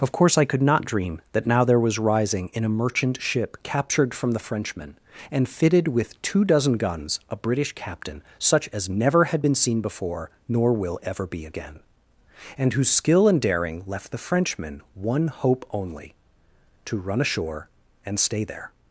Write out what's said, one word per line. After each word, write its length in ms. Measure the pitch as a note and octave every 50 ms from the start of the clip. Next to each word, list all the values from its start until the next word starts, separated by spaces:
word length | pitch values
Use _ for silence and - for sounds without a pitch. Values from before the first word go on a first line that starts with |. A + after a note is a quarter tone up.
Of 100 | C#3+ B2+
course 240 | - - F3 E3+ -
I 100 | D#3 D3
could 180 | - - C3 C3+
not 220 | C#3+ D3+ - -
dream 360 | - A#2 G#2 F2+ F2+ D#2+ D#2+ _ _ -
that 120 | A2+ A2
now 180 | A2+ A#2 B2 B2
there 160 | A#2+ B2 A#2+
was 200 | A#2 A2+ G#2 A2+
rising 500 | A2 G#2+ G#2+ A2 G#2+ G2+ G#2+ F#2+ F2+ - -
in 120 | A2+ A2+
a 40 | A2
merchant 500 | A2 A2 A#2 B2+ - - - B2+ B2+ -
ship 380 | - - - B2 G#2+ - - - _
captured 520 | - - C#3+ C#3 - - - C#3+ A#2+ -
from 160 | - - B2
the 80 | A2+ G#2+
Frenchmen, 580 | - - A2+ G#2+ G#2 - - - D#2 D2 - _ _ _ - - - -
and 200 | D3 C3+ B2+ -
fitted 400 | - - D#3+ D#3+ F3 F3 E3 E3
with 300 | B2 A#2+ G#2+ - - _
two 240 | - - - G3 G#3
dozen 320 | F#3+ E3 C#3+ C3 C#3+ B2
guns, 420 | G#2 A2+ F#2 E2+ D#2+ D2 D2+ - - _ _
a 60 | A2
British 380 | G2+ - A2+ A#2+ C#3 C#3+ - -
Captain 500 | - - - E2+ - - - D2 D2 _ - - _
such 300 | - - - D3+ - -
as 200 | - G#2+ F#2 F#2+
never 360 | F#2 G#2 A#2 C#3 D#3 E3+ E3+
had 180 | - - D#3
been 140 | C#3+ D3 C#3
seen 260 | - - B2 A#2 A2+
before, 480 | G#2 G2+ - - G2 F2 E2+ E2 D#2+ - _ _ _
nor 240 | - A2+ A#2 A#2 A#2+
will 280 | A#2+ G#2+ F#2+ F2 E2+ -
ever 240 | - F#2+ F#2+ - F#2+
be 220 | F2 - E2+ D#2
again; 320 | D#2 - E2 D2 D2 C#2+ - _ _ _ _ _ _ _ _ _ _ _ - - - - -
and 140 | C3+ B2+ G#2
whose 180 | C3+ C3 -
skill 360 | - - - - D#3+ F#3 G#3
and 140 | G#3+ F#3+ D3
daring 420 | A#2+ G#2 F2+ E2+ F2 E2 D#2+ E2+ F#2+
left 240 | F#2+ G2 G2 - -
the 100 | - A#2+
Frenchmen 600 | - - D#3 D#3+ F3+ - - - D#2+ D2+ C#2+ C#2+ _ _ _
one 360 | G2 F#2+ A2 B2 D3 E3 D#3
hope 360 | - - - C3 B2+ C3 - _
only 420 | - G#2 F#2+ F2+ D#2+ C#2+ - - _ _ _ _ _ _ _ _ _ _ _ _ _ _ _
to 140 | - A#2+ G#2
run 200 | F2+ G2 G2 A#2+
ashore, 520 | C#3 - - G#2 E2+ D#2+ D#2 D2+ - _ _ _ _ _ _ _ _
and 140 | G2+ G2+ G2+
stay 240 | - - A2+ G#2+ G#2+
there. 300 | - - - - - _ _ _ _